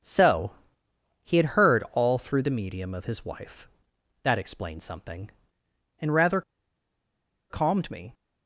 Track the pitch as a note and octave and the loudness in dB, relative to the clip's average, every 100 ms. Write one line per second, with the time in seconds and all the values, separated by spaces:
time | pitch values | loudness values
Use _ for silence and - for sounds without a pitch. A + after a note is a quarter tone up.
0 | - - F3 E2+ F#2 - _ _ _ _ | -2 4 4 4 -4 -12 _ _ _ _
1 | _ _ - E3+ D#3+ - G3 A2+ - - | _ _ 0 2 2 4 4 4 0 0
2 | A#2+ B2+ - C#3 C#3+ B2 F#2+ F#2+ F#2 F#2 | 2 0 0 -2 0 -2 -4 -6 -6 -6
3 | - A2 - - - - - _ _ _ | -6 -6 -8 -12 -14 -18 -20 _ _ _
4 | _ _ C#3 A2+ - - F2 D#2+ - E2+ | _ _ 0 0 -2 -8 -8 -10 -12 -12
5 | - E2+ G#2 _ _ _ _ _ _ _ | -12 -12 -14 _ _ _ _ _ _ _
6 | D#3 D3+ F3 F#3+ - _ _ _ _ _ | -2 2 2 0 -6 _ _ _ _ _
7 | _ _ _ _ _ - D#3 G3 - F2+ | _ _ _ _ _ -2 0 0 -4 -10
8 | G2 - _ _ | -14 -18 _ _